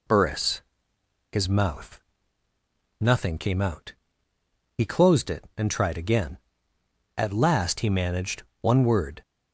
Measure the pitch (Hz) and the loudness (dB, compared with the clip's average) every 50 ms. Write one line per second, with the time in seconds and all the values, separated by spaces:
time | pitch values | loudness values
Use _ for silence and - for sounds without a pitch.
0 | _ _ 107 101 90 78 76 - - - - - _ _ _ _ _ _ _ _ | _ _ 4 4 4 2 -2 -6 -6 -6 -6 -6 _ _ _ _ _ _ _ _
1 | _ _ _ _ _ _ - 107 92 90 98 101 101 90 73 69 - - - - | _ _ _ _ _ _ -4 -4 -2 0 0 2 0 0 -4 -8 -16 -20 -20 -20
2 | _ _ _ _ _ _ _ _ _ _ _ _ _ _ _ _ _ _ _ _ | _ _ _ _ _ _ _ _ _ _ _ _ _ _ _ _ _ _ _ _
3 | 110 117 127 - - 92 80 80 - 101 92 92 98 92 76 - _ - - _ | 2 2 2 2 0 -4 -6 -4 -4 -2 -2 0 -2 -2 -4 -8 _ -20 -20 _
4 | _ _ _ _ _ _ _ _ _ _ _ _ _ _ _ - 113 - - - | _ _ _ _ _ _ _ _ _ _ _ _ _ _ _ -4 -4 -4 2 4
5 | 175 185 170 120 - - 85 - - - _ - 110 107 - - 104 87 82 85 | 6 6 6 4 2 -2 -8 -8 -10 -14 _ -4 -4 -2 0 0 -2 -2 -2 -4
6 | 85 95 113 113 87 71 - - _ _ _ _ _ _ _ _ _ _ _ _ | -2 0 0 0 0 -4 -10 -14 _ _ _ _ _ _ _ _ _ _ _ _
7 | _ _ _ - 113 101 101 107 135 170 160 110 92 90 - - - 107 98 92 | _ _ _ -4 -4 -2 0 0 2 2 2 0 0 -2 -4 -2 -2 0 0 0
8 | 90 90 87 90 92 - - - - _ _ _ - 104 120 131 127 117 117 101 | 0 -2 -2 -4 -4 -6 -10 -12 -14 _ _ _ 0 2 4 4 4 4 2 0
9 | 78 69 78 - _ _ _ _ _ _ | 0 -4 -10 -16 _ _ _ _ _ _